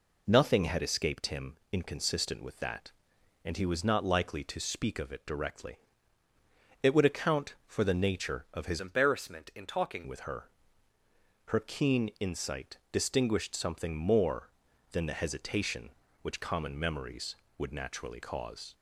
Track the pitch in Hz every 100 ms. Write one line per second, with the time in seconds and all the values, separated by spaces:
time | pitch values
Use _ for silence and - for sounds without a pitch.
0 | _ _ - 117 147 113 82 82 - -
1 | 80 71 - 71 67 - _ 95 - 73
2 | - - - 57 64 - 64 57 - _
3 | _ _ _ _ - 80 92 85 101 107
4 | 95 90 85 76 71 - - - 113 -
5 | 71 69 - 73 73 - - - _ _
6 | _ _ _ _ _ _ _ _ 135 151
7 | 143 - 175 151 143 - _ - 98 90
8 | 98 90 - 67 - - - 90 92 123
9 | 143 127 - 82 - - 98 185 180 92
10 | 85 65 - 64 - _ _ _ _ _
11 | _ _ _ _ - 113 - - 143 131
12 | 107 - 95 85 - 67 - - _ -
13 | - 135 123 104 - - 90 87 85 78
14 | 87 113 85 62 - _ _ _ _ 87
15 | 80 - 82 - - 104 98 - 57 -
16 | _ _ - - - 87 73 69 82 73
17 | 64 64 - - _ - 71 71 65 -
18 | 62 58 - 67 58 55 - -